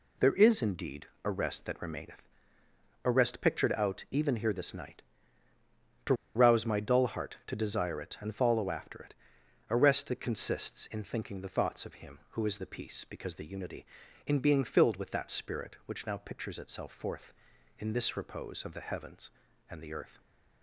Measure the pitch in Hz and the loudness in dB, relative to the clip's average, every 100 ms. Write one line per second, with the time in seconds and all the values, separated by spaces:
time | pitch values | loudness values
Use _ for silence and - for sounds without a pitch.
0 | _ _ 135 - 220 214 107 87 80 71 | _ _ 4 8 6 6 0 -2 -6 -8
1 | - _ 104 95 78 - - - 85 76 | -14 _ -4 0 -2 -2 -8 -6 -6 -6
2 | 80 - _ _ _ _ _ _ _ _ | -10 -18 _ _ _ _ _ _ _ _
3 | 127 123 120 - - - 127 107 104 95 | 2 4 4 4 0 2 0 2 0 -2
4 | - 139 151 117 110 92 - 92 73 - | -4 -2 0 0 0 0 -6 -8 -12 -16
5 | _ _ _ _ _ _ _ _ _ _ | _ _ _ _ _ _ _ _ _ _
6 | - 127 _ 113 120 117 113 107 104 123 | 0 0 _ 6 8 8 2 -2 4 4
7 | 127 - 71 - - 107 107 104 90 78 | 4 -2 -6 -10 -8 -2 -2 0 -2 -4
8 | 78 - 107 - 123 113 95 80 - - | -8 -8 -8 0 2 2 0 -4 -8 -16
9 | - - - _ _ _ _ 120 143 135 | -16 -20 -20 _ _ _ _ 6 6 4
10 | - 131 123 110 - 92 - - - 107 | -2 -4 -2 -2 -2 -2 -4 -8 -8 -6
11 | 104 117 - 98 92 - 98 - 87 - | -4 -4 -4 -8 -2 0 0 -2 -12 -12
12 | 76 71 _ - 107 - 92 - 71 - | -16 -16 _ -2 -2 -2 -8 -8 -10 -10
13 | - - 92 82 80 95 92 73 - - | -10 -8 -8 -8 -8 -6 -8 -10 -14 -20
14 | - - - 147 139 143 131 - 135 98 | -20 -14 -2 2 4 4 4 6 6 4
15 | 98 87 - - - 80 - - - 107 | -4 -4 -4 -6 -4 -6 -6 -12 -10 -6
16 | - 101 - - - 90 - - 76 - | -4 -6 -8 -10 -8 -10 -8 -8 -10 -6
17 | 104 85 - _ - - _ - 107 110 | -6 -6 -12 _ -20 -20 _ -8 -2 0
18 | - - - 78 58 - - 80 - 90 | -2 -4 -8 -8 -8 -8 -10 -10 -6 -6
19 | 76 60 - _ _ _ _ 82 78 78 | -8 -16 -20 _ _ _ _ -12 -8 -8
20 | - - _ _ _ _ | -10 -18 _ _ _ _